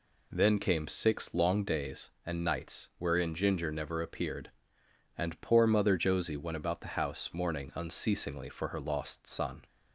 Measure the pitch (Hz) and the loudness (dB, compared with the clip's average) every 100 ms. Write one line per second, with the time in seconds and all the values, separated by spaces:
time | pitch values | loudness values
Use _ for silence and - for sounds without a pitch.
0 | _ _ _ 87 104 104 - 82 76 - | _ _ _ 2 4 4 2 0 0 2
1 | 110 110 - 87 87 101 101 78 69 69 | 2 2 -2 2 4 4 0 -2 -2 -6
2 | - _ - 87 85 71 - - - _ | -12 _ -6 -2 0 -2 -4 -10 -12 _
3 | 87 87 85 80 101 92 82 78 78 82 | 0 2 2 2 2 2 0 -2 -4 -4
4 | 82 - 82 69 73 _ _ _ _ _ | -6 -4 -4 -4 -10 _ _ _ _ _
5 | _ - 87 - - 117 113 110 101 95 | _ -4 -4 -4 4 6 6 4 4 4
6 | 95 95 85 73 80 82 82 85 - - | 2 2 0 -4 -4 -4 -4 -4 -4 -4
7 | 73 73 - 85 87 76 71 - 85 - | -4 -4 -8 -2 -2 -2 -4 -6 -4 -2
8 | - 104 - 71 67 - 80 80 71 73 | 0 0 -2 -6 -8 -6 -4 -4 -2 -2
9 | - - - - 71 65 - _ _ | -4 -10 -6 -4 -4 -6 -18 _ _